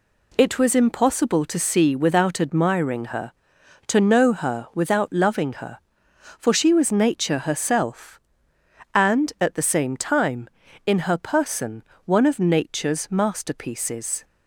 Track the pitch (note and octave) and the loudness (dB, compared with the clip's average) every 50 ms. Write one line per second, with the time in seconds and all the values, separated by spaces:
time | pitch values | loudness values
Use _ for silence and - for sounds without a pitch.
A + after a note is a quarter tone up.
0 | _ _ _ _ _ _ _ - C4 - - - B3+ A#3+ - B3+ A#3+ A#3 - - | _ _ _ _ _ _ _ 2 2 2 2 0 0 2 4 4 2 2 2 2
1 | A#3 C4 - - D4+ A#3 - D#3+ D3+ - - - - - - F#3 E3 D3 C3+ C3 | 0 0 2 0 -2 0 0 -2 -2 -2 -4 -6 -4 0 2 4 4 4 2 2
2 | D3+ E3 E3 F3+ F#3 F#3+ F3 - E3+ C#3 - D#3+ E3 F3+ F#3+ F#3 D#3 C3+ B2 A#2+ | 0 2 2 2 2 2 0 -2 -4 -2 0 0 2 2 0 0 -2 -2 -2 -6
3 | A#2 A2+ - A2+ - - _ _ _ _ _ _ _ _ - _ _ - - G#3+ | -6 -6 -8 -8 -8 -10 _ _ _ _ _ _ _ _ -20 _ _ 0 2 2
4 | G3+ G3+ A3+ A#3+ B3+ B3+ A3 - - C3 A#2+ A#2 A#2 - _ E3 E3+ - G#3 G#3 | 4 6 6 6 4 4 2 0 -2 -4 -4 -4 -8 -8 _ -4 0 0 0 -2
5 | G#3 - - F3+ F#3 G#3 G#3 - D#3+ C3+ A#2+ - A#2+ A#2+ A#2+ - _ _ _ _ | -2 -2 0 0 0 2 0 0 -4 -4 -4 -8 -12 -14 -14 -20 _ _ _ _
6 | _ _ _ _ _ - - _ - B3 A3 - - D#4+ E4+ E4+ C#4+ - G#3+ G3+ | _ _ _ _ _ -20 -20 _ 0 0 0 2 2 4 4 4 2 2 2 2
7 | G#3 A#3 - - - - D3+ C3+ - D#3 D3+ - - - A#3+ A#3 D3 A#2 A#2+ - | 2 0 0 -2 -4 -4 -4 -4 -2 -4 -4 -4 -2 -2 0 0 0 -4 -6 -12
8 | - - - _ _ _ _ _ _ _ _ _ _ _ _ _ - _ _ G3+ | -20 -20 -20 _ _ _ _ _ _ _ _ _ _ _ _ _ -20 _ _ 2
9 | G3 G3 A3 C4 D4+ D4 - _ F#3 - _ - E3 - - E3 C#3 B2+ C3 - | 4 4 2 0 0 -2 -2 _ -2 -2 _ -4 -4 0 0 0 0 -2 -4 -6
10 | - - D4 D4 A3 D3 B2 A#2+ A#2+ - _ _ _ _ - - _ - G3+ F#3 | -4 -2 0 0 0 0 -4 -6 -12 -16 _ _ _ _ -20 -8 _ 0 0 0
11 | D#3 F3 F3 E3+ - - - D#4 D4 - - - C3 A2 A2 A2+ _ _ _ _ | 0 -2 -4 -4 -2 -2 0 0 0 -2 -6 -6 -6 -8 -8 -12 _ _ _ _
12 | _ - F#3 G#3 B3+ D4+ C#4 - F#3 F3 E3 D#3+ - - - - - D3 D3+ D#3+ | _ 0 2 4 4 2 2 2 2 2 2 2 0 -2 -8 -6 -4 -4 -4 -4
13 | - - F#3+ F#3+ G#3 G#3+ F#3+ - - - C#3+ - - C3 A#2 - - - A#2+ A#2 | -6 -4 -2 -2 -2 -2 -4 -6 -8 -10 -10 -8 -10 -12 -10 -8 -8 -8 -8 -8
14 | A2 - - - - _ _ _ _ | -8 -10 -10 -10 -12 _ _ _ _